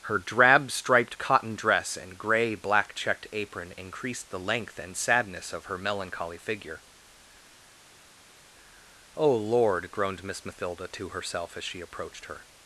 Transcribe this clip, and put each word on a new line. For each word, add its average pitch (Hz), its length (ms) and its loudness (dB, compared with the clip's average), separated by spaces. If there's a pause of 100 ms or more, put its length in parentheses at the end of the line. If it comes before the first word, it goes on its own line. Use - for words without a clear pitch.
Her 107 120 0
drab 123 540 8
striped - 480 2
cotton 110 360 2
dress 101 400 2
and 92 220 -14
gray 110 380 2
black 101 400 2
checked - 360 -4
apron 98 460 -8
increased 95 540 -10
the 95 80 -6
length 104 400 -4
and 90 180 -10
sadness 110 560 0
of 85 120 -10
her 95 120 -6
melancholy 90 640 -6
figure. 90 420 -8 (2250)
"Oh, 151 180 6
Lord!" 107 560 2
groaned 95 320 -2
Miss 95 220 -8
Mathilda 90 440 -8
to 92 220 -10
herself 87 460 -8
as 87 80 -10
she - 160 -10
approached - 460 -12
her. 73 200 -14 (180)